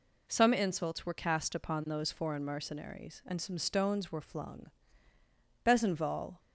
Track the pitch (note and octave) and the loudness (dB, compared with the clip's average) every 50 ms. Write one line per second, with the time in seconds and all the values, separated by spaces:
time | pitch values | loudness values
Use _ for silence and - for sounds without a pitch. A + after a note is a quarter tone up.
0 | _ _ _ _ _ - - - A3+ A3+ B3 - G#3 F#3+ F3+ - F3+ E3 E3 - | _ _ _ _ _ -6 6 6 8 8 8 4 2 0 0 0 -2 -2 -4 -4
1 | - F3 E3+ - - F3 D#3+ D#3 - - - E3 - - D#3+ D#3 D3+ D#3 D#3 D3+ | -6 -6 -6 -2 0 0 0 0 0 -2 -4 -4 -2 -2 -2 -2 0 -2 -2 -2
2 | D3+ - - - E3 D#3 D3+ C#3+ C#3+ C#3+ C#3+ D3+ - - C#3+ D3 - - - - | -2 -4 -4 -4 -2 -2 -2 -2 -2 -4 -4 -4 -6 -6 -8 -8 -8 -8 -10 -10
3 | - E3 - - - - F3+ E3+ - - F#3 E3 - - - G3 G3 G3+ G3+ G3+ | -12 -12 -14 -16 -8 -6 -4 -4 -4 -4 -4 -4 -4 0 2 2 2 2 0 -2
4 | F#3 - - D#3 - - - D#3 D3 - - - - - _ _ _ _ - - | -4 -4 -8 -8 -8 -6 -8 -8 -8 -6 -10 -14 -16 -18 _ _ _ _ -20 -20
5 | _ - _ - - _ _ _ _ _ _ _ _ A#3 B3 A#3 A3+ G3+ E3+ D3 | _ -20 _ -20 -20 _ _ _ _ _ _ _ _ 6 6 6 6 2 2 2
6 | D#3+ D3 D3 D#3 - - F3+ - _ _ | 0 0 0 -2 -4 -6 -10 -16 _ _